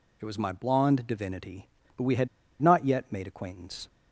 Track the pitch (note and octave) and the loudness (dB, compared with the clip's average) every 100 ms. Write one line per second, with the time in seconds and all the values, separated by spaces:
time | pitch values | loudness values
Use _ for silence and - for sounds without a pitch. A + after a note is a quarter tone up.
0 | _ _ A2 G2+ G2+ F2+ A#2+ C3 C#3+ C#3 | _ _ -8 -4 -4 -4 0 2 4 2
1 | A#2 G#2+ F#2+ F#2 G2 F#2 - _ _ - | 0 -4 -4 -6 -10 -14 -18 _ _ -4
2 | B2+ B2 B2+ _ _ - D#3+ F3 C3+ B2+ | 0 2 0 _ _ 2 6 6 4 0
3 | - G2 F#2 - G2 F#2 F2+ - - _ | -2 -8 -8 -10 -10 -10 -14 -14 -14 _
4 | _ | _